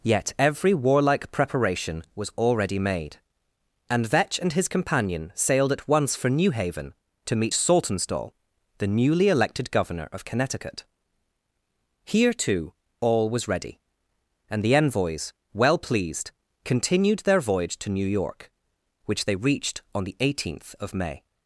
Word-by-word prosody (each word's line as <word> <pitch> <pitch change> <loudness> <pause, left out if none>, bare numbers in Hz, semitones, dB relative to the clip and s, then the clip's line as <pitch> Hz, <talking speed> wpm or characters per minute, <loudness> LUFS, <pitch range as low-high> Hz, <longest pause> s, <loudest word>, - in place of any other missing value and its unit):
Yet 110 -3 +1
every 150 +7 +4
warlike 140 -2 +3
preparation 90 - -1
was 105 -2 -6
already 110 -5 +1
made, 90 -7 -3 0.7
and 120 -1 0
Vetch 195 - +2
and 180 -1 -1
his 190 0 +2
companion 90 - -2
sailed 135 0 +3
at 140 - -3
once 150 -2 +3
for 125 - -1
New 170 +10 +3
Haven 75 - -5 0.3
to - - -1
meet 110 0 0
Saltonstall, 165 - +1 0.5
the 105 - -2
newly 140 - +3
elected 135 -9 +1
governor 85 -8 -2
of - - -11
Connecticut. 130 +3 -5 1.2
Here 235 +3 +3
too, 90 - -2 0.3
all 115 -2 +2
was 120 -3 -3
ready, 90 -3 -5 0.7
and 105 -1 -2
the 120 +6 +4
envoys, 100 - +1 0.2
well - - +5
pleased, 85 -6 -3 0.3
continued 190 - +2
their 195 -1 +4
voyage 95 - -2
to - - -8
New 95 0 -2
York, 100 -1 -4 0.6
which 105 0 -1
they 100 -2 0
reached 140 +7 -1
on 100 -2 -2
the 95 - -10
eighteenth 125 - -2
of 100 0 -9
May. 85 -8 -6
115 Hz, 145 wpm, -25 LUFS, 95-145 Hz, 1.2 s, well